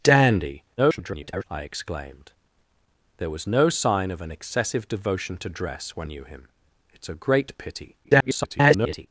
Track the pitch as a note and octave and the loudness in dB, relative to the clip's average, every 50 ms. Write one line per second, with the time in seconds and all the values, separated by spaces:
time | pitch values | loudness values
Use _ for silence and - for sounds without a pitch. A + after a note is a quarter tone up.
0 | - C#3+ C#3 C3+ C#3 B2+ A2 F#2 D2+ C#2 C#2 C#2+ _ _ _ - C3 D3+ - - | 8 8 8 8 8 6 4 2 0 -4 -8 -12 _ _ _ 2 2 2 2 0
1 | E2+ - F#2+ D2+ D2 - - - - _ E2 D2+ D2 C#2+ - - - - F2 D2+ | -6 -8 -10 -10 -8 -8 -8 -8 -6 _ -8 -8 -8 -8 -10 -10 -8 -6 -6 -8
2 | C#2+ C#2+ C2 C#2 C#2+ - _ _ _ _ _ _ _ _ _ _ _ _ _ _ | -8 -12 -16 -20 -20 -20 _ _ _ _ _ _ _ _ _ _ _ _ _ _
3 | _ _ _ _ G2 D#2+ D#2 D#2 - G2+ A2 C3 D3+ E3+ E3 - - B2 G#2 F#2+ | _ _ _ _ -6 -6 -6 -6 -4 0 2 4 4 4 2 0 2 2 2 2
4 | F#2+ F#2 F2+ E2 E2+ D#2+ D#2 - - - - B2 A2 - - B2 G#2+ _ A#2 G2+ | 0 -2 -6 -6 -8 -10 -10 -12 -14 -4 -2 -2 -2 0 -4 -6 -4 _ -8 -4
5 | G2 G#2 F#2+ F#2 - - F#2 F2 - G2 D#2+ - F#2 D#2+ C2 - - - - - | -2 -2 -2 -2 -4 -8 -10 -8 -10 -10 -8 -6 -6 -6 -6 -10 -12 -12 -10 -10
6 | D#2+ D2+ D2+ C#2 C2+ - D2 C2+ C2 _ _ _ _ _ _ _ _ _ _ _ | -10 -10 -12 -14 -14 -16 -18 -20 -20 _ _ _ _ _ _ _ _ _ _ _
7 | - - E2 D#2+ - - C3+ C#3 C3+ - - - - - - - - - _ _ | -14 -14 -14 -8 0 2 2 2 2 -2 -14 -14 -14 -12 -12 -14 -18 -18 _ _
8 | _ - C#3+ C#3 - B2+ - - - - - - C#3+ D3 D3 G2 A2+ - E2 - | _ 4 4 4 4 2 -2 -4 -4 -6 0 2 4 4 4 2 -2 -2 -4 -10
9 | - _ | -12 _